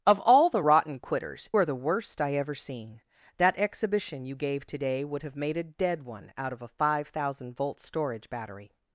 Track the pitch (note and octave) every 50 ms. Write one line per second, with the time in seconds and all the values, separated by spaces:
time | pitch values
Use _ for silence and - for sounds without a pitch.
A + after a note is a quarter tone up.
0 | _ G3+ G#3 F#3+ - - B3 C#4 D#4+ F4 - G3+ D3+ D3+ D3+ D#3 - D3+ C#3+ B2+
1 | - - D#3 C3 - D2+ C#2 - - - - G#3 F3 D3+ C3+ B2+ B2+ D3 F3+ G#3+
2 | G#3 - - - D3+ C#3+ C#3+ C#3+ C#3 D3 C#3+ - - - C3+ A#2+ A2 A2 G#2+ A2
3 | _ _ _ _ _ _ _ - F3 F#3 F3+ - G3+ G3+ - - - G3 G3+ G#3
4 | - - D#3+ C3+ B2+ C3 C#3 C3+ C#3+ C#3+ C#3+ C#3+ - - - C3+ C#3 C3 C3 C3+
5 | C#3+ D3 C#3+ C#3+ D3+ C#3+ C3 - D3 D3+ D#3 E3+ E3+ D#3+ D3+ - F#3 F3+ F3 D#3
6 | C3+ B2 A2 G2 F#2 G2+ _ - C3+ C3 B2+ A#2 B2 A2+ _ _ D3+ D3+ D3+ D3
7 | D3 - - D#3+ C#3+ C#3+ C#3 - B2+ B2 A#2+ - C#3 C#3+ - - - - - D#3+
8 | D3+ C3+ A#2 G#2+ - _ B2+ A#2+ A2+ G#2 G2 G2+ G#2 G2+ _ _ _ _